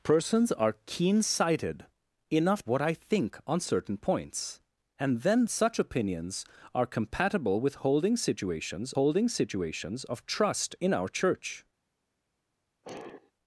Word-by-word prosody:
Persons 225 +10 +4
are 110 0 +1
keen 190 +5 +3
sighted 160 - +1 0.5
enough 180 +6 +3
what 130 +4 +1
I 160 +3 +2
think 190 +5 -2
on 165 +5 0
certain 105 - -1
points, - - -3 0.4
and 130 -4 0
then 225 - +5
such 225 +2 +2
opinions 95 - -2 0.3
are 125 -2 +1
compatible 120 - 0
with 140 +1 -2
holding 150 - +4
situations 100 - -3
holding 155 - +4
situations 95 - -3
of - - -8
trust - - 0
in - - +2
our - - -1
Church. - - -1
150 Hz, 120 wpm, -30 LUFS, -, 0.5 s, then